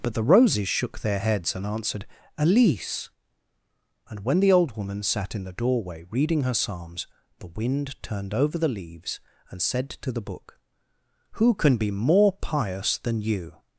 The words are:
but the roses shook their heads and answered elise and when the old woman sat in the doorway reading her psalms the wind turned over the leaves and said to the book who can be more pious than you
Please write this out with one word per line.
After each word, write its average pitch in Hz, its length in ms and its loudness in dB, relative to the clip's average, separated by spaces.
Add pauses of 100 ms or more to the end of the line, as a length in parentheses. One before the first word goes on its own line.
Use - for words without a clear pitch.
but 117 120 -2
the 113 100 -2
roses 143 440 6
shook - 320 -4
their 101 200 0
heads 101 360 -2
and 95 100 -4
answered 107 400 -4 (320)
elise 170 720 2 (1000)
and 101 160 -8
when 143 140 2
the 196 120 6
old 180 240 4
woman 101 280 -4
sat - 320 -4
in 98 80 -4
the 92 100 -10
doorway 98 560 -2
reading 147 340 0
her 127 120 0
psalms 85 520 -6 (340)
the 90 80 -12
wind 131 540 -4
turned 98 320 -6
over 151 240 0
the 156 100 0
leaves 85 520 -6 (300)
and 92 120 -8
said 135 280 -2
to - 220 -6
the 113 100 -4
book - 380 -12 (720)
who 226 220 4
can 135 240 4
be 104 140 0
more 170 400 4
pious 101 680 -4
than 113 240 -2
you 95 360 -4 (220)